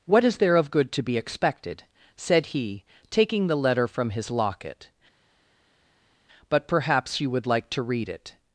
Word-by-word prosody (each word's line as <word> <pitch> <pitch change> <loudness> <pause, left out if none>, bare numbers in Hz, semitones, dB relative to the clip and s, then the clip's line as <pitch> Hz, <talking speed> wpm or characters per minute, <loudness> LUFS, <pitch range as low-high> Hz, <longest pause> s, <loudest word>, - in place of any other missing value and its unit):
"What 215 +6 +7
is 240 -3 +3
there 195 -6 +4
of 165 -4 +3
good 145 -5 +1
to 140 - -1
be 125 - -2
expected?" 115 - -3 0.3
said 165 -4 +2
he, 105 -9 -6 0.3
taking 220 -2 +3
the 160 -4 +1
letter 125 -4 +2
from 120 0 -3
his 110 +2 -7
locket; 110 -5 -4 1.6
"but 150 -1 +1
perhaps 155 -5 +1
you 140 - -1
would 125 -1 -3
like 115 -2 0
to 135 - -3
read 120 -4 -4
it." - - -12
135 Hz, 170 wpm, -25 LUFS, 120-170 Hz, 1.6 s, What